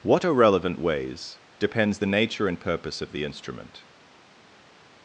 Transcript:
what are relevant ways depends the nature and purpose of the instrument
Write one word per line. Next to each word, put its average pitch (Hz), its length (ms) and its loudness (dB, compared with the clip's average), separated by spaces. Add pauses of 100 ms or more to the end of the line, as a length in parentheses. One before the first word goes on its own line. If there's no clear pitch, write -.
what 170 220 4
are 175 80 2
relevant 95 480 4
ways 69 600 -4 (180)
depends 104 420 0
the 101 80 -2
nature 104 400 0
and 87 140 -4
purpose 80 420 -6
of 73 80 -10
the 73 140 -6
instrument 67 580 -14 (1200)